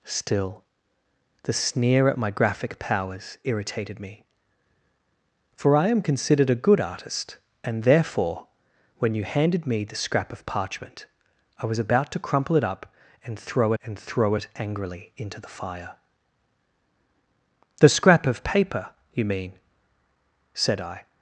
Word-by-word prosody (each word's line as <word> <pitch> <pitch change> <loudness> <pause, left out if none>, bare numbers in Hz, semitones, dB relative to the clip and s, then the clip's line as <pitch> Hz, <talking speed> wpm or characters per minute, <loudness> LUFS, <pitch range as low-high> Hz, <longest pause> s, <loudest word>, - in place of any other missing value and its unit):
Still, 95 -2 -3 0.8
the - - -2
sneer 130 +2 +3
at 135 - +2
my 110 -4 -2
graphic - - -1
powers 95 +1 -4
irritated 105 -4 -5
me 105 +2 -14 1.3
for 145 +1 +4
I 185 +7 +3
am 230 -2 +3
considered 145 -3 +2
a 125 - +4
good 200 - +5
artist - - -6 0.3
and, 115 -2 -5
therefore, 150 +6 +3 0.5
when 115 -2 0
you 110 -1 -3
handed 160 - 0
me 110 -4 -1
the 105 - -12
scrap - - -2
of - - -15
parchment, - - -7 0.5
I - - -4
was 110 0 -3
about 120 +5 +1
to - - -4
crumple 140 +3 0
it 155 - +4
up 95 -1 -5 0.3
and 115 -3 -9
throw 110 +1 0
and 110 -5 -10
throw 105 +1 0
it 105 - -4
angrily 100 -5 -8
into - - -10
the - - -17
fire." 90 -2 -11 1.8
"The 150 - +12
scrap 170 -3 +7
of 125 -5 -1
paper, 200 -1 0 0.2
you 120 -5 -1
mean," 95 -2 -4 1.0
said - - +1
I. - - -11
115 Hz, 140 wpm, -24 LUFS, 105-140 Hz, 1.8 s, The